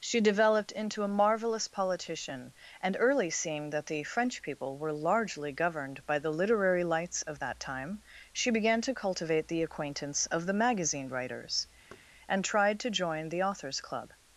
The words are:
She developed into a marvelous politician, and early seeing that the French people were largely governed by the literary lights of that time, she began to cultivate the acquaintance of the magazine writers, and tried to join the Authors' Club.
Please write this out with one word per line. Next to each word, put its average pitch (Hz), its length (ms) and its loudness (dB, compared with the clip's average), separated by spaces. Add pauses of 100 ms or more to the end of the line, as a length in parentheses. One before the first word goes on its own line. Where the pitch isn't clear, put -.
She - 160 2
developed 214 520 6
into 214 320 -4
a 202 100 0
marvelous 220 540 4
politician, 160 840 -4 (280)
and 190 180 0
early 240 300 4
seeing 151 400 -4
that 147 160 -2
the 151 160 -2
French 240 400 -2
people 135 380 -6
were 156 120 -2
largely 156 600 0
governed 143 560 -2
by 151 100 2
the 156 160 0
literary 185 500 4
lights 165 420 0
of 147 140 -8
that 127 200 -4
time, 143 420 -8 (300)
she - 180 0
began 226 300 4
to 247 140 -2
cultivate 165 560 0
the 165 120 0
acquaintance 147 640 -4
of 170 180 -2
the 196 100 0
magazine 180 540 0
writers, 123 580 -6 (580)
and 196 160 0
tried 208 380 2
to 247 100 -2
join 165 380 -2
the 175 140 -2
Authors' 185 400 -4
Club. 120 280 -8 (260)